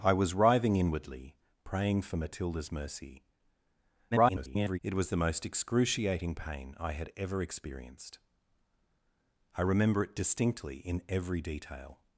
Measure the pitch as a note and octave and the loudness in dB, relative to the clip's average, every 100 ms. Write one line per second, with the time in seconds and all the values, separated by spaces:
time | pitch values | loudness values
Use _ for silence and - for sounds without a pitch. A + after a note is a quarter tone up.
0 | G2 F#2+ F#2 F#2 A2 B2 A#2 F#2+ F2+ D#2 | 4 4 4 6 6 6 4 4 4 0
1 | C#2+ C2 C2+ _ _ _ - F#2+ G2+ G2+ | -4 -14 -14 _ _ _ -6 -2 2 0
2 | - E2+ D#2+ - F2+ E2 D2+ D2+ C#2+ - | 0 -4 -4 -4 -4 -4 -6 -8 -8 -10
3 | C2+ C2+ _ _ _ _ _ _ _ _ | -14 -18 _ _ _ _ _ _ _ _
4 | _ A#2 A#2 F2+ C2 G2+ G2+ F#2 G#2 F#2+ | _ 6 6 4 -4 -2 0 -2 0 0
5 | F2+ F2+ E2 D#2+ - - - A#2+ B2 - | 0 2 2 0 -6 -6 0 2 2 0
6 | G#2 F#2 E2+ E2+ D#2+ D2 C2+ C#2+ E2 D2+ | 0 -2 -4 -6 -8 -8 -12 -8 -6 -6
7 | D#2+ - F#2+ F#2+ F2 - D2 C2+ B1 B1+ | -8 -8 -4 -4 -4 -6 -10 -10 -12 -16
8 | - - _ _ _ _ _ _ _ _ | -18 -20 _ _ _ _ _ _ _ _
9 | _ _ _ _ _ - F2+ G2 G#2+ G2+ | _ _ _ _ _ -2 2 4 4 4
10 | G2 - F#2 - A#2+ A#2 D2 C#2 F2+ F2 | 0 -2 -4 0 0 0 -8 -10 -6 -6
11 | - F#2+ F2+ F2 D#2+ D2+ - C2+ C2+ - | -2 -4 -2 -4 -4 -8 -8 -14 -14 -20
12 | _ | _